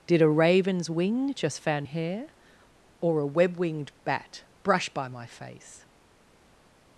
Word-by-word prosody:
Did 170 -1 +5
a 160 - +8
raven's 175 +2 +4
wing 215 +12 0
just 160 - -3
fan 145 -3 -2
hair? 165 - -6 0.7
Or 165 -3 +1
a 145 - -1
web 175 +4 +2
winged 155 -6 -4
bat - - -5 0.2
brush 190 -2 +2
by 140 -4 -6
my 120 -1 -13
face? 65 - -18
165 Hz, 140 wpm, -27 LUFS, 150-180 Hz, 0.7 s, a